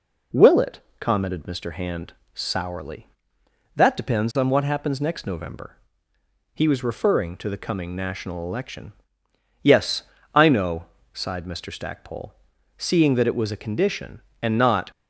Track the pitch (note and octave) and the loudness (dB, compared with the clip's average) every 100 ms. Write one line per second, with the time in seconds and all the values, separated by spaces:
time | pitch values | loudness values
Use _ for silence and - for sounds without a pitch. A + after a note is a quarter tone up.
0 | _ _ _ B2 A3+ E4+ - - _ _ | _ _ _ 6 8 8 2 -6 _ _
1 | - G#2 F#2+ F2+ G2 F2+ F2 E2 F2+ E2+ | 0 0 0 -4 -6 -8 -8 -6 -6 -6
2 | E2 _ _ - - - F2+ F2 D2+ D2 | -10 _ _ -12 -6 -6 -6 -8 -10 -14
3 | - _ _ _ _ _ _ - G#3 - | -16 _ _ _ _ _ _ 4 4 4
4 | B2 A2+ A2+ - C3 C#3 C#3+ D3 D3 C3+ | -2 0 0 0 2 2 0 -2 -4 -2
5 | D3 F3 - E2+ E2 - - _ _ _ | -4 -4 -8 -8 -8 -12 -16 _ _ _
6 | _ _ _ _ _ - D#3 C3+ A#2+ A2 | _ _ _ _ _ -2 0 2 -2 0
7 | G#3 D#3+ E2+ F2 G#2+ G2 - G2+ F2 F2+ | 2 2 -2 -6 -6 -6 -6 -6 -4 -6
8 | F#2+ F#2 F#2 F2 E2+ A2 C3 - A2 - | -6 -6 -8 -6 -6 -6 -8 -14 -16 -20
9 | _ _ _ _ _ _ C#3+ B2 - - | _ _ _ _ _ _ 6 6 4 -8
10 | - _ _ D3 D#3 A#2 F2+ E2 E2+ _ | -10 _ _ 4 6 4 0 -4 -10 _
11 | _ - - F2+ E2+ E2+ - - E2+ F2 | _ -12 -8 -8 -8 -10 -12 -10 -10 -10
12 | - - - _ _ _ _ _ - F3+ | -12 -12 -12 _ _ _ _ _ 0 4
13 | D3+ B2 A#2 A#2 G#2+ G#2+ A2 G#2+ G3 - | 4 4 2 0 -4 -4 -6 -2 -2 -4
14 | - A2 _ _ A#2 A2 B2 G2+ - _ | -12 -18 _ _ -2 2 4 2 -2 _